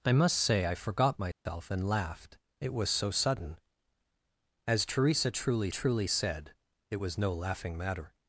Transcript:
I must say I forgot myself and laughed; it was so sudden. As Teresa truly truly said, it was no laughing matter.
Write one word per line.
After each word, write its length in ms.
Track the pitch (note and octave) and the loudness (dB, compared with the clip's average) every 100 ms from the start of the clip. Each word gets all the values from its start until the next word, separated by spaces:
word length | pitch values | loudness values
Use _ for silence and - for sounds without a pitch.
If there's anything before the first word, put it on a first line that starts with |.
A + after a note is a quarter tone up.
I 100 | C3+ | 6
must 260 | C3 F3 - | 6 6 4
say 260 | - G#2 | 2 2
I 80 | F2 | 2
forgot 460 | F2+ - G2+ C3+ - | -2 -4 2 2 2
myself 500 | F2+ - - E2 - | -6 -6 -8 -8 -4
and 180 | F#2+ F#2+ | -2 0
laughed; 520 | G#2+ E2+ E2 - - _ _ | 0 -2 -8 -16 -20 _ _
it 140 | B2+ | -6
was 160 | B2+ G2+ | -2 -2
so 220 | - G2+ | 0 -2
sudden. 480 | - C3+ C3+ D#2+ E2 _ _ _ _ _ _ _ _ _ _ | 0 0 -2 -6 -12 _ _ _ _ _ _ _ _ _ _
As 180 | - A2+ | -2 0
Teresa 460 | - - C#3 D#3 B2+ | 0 2 2 2 0
truly 400 | - - A#2+ G2 | 0 0 0 0
truly 380 | - C3+ A#2 | 0 0 2
said, 480 | G2 - G2+ D#2 D#2 - _ _ _ | 0 0 -2 -4 -10 -20 _ _ _
it 60 | |
was 220 | G2+ F#2+ E2+ | -4 -2 0
no 160 | G2+ | 0
laughing 440 | E2+ F#2 F#2+ F2+ E2 | 0 -2 -4 -4 -4
matter. 380 | F#2 F2+ D#2 _ | -4 -4 -8 _